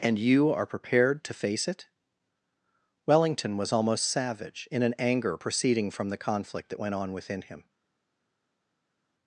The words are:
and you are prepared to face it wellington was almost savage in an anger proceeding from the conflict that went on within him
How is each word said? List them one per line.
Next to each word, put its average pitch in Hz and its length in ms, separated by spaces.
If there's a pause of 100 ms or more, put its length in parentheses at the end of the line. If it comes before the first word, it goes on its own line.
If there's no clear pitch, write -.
and 117 160
you 131 320
are 107 160
prepared 127 600
to - 80
face - 340
it - 180 (1200)
wellington 151 500
was 101 160
almost 110 380
savage 117 640
in 127 100
an 120 160
anger 120 400
proceeding 113 540
from 101 180
the 98 100
conflict 101 520
that - 100
went 104 160
on 98 180
within 95 300
him - 220 (1600)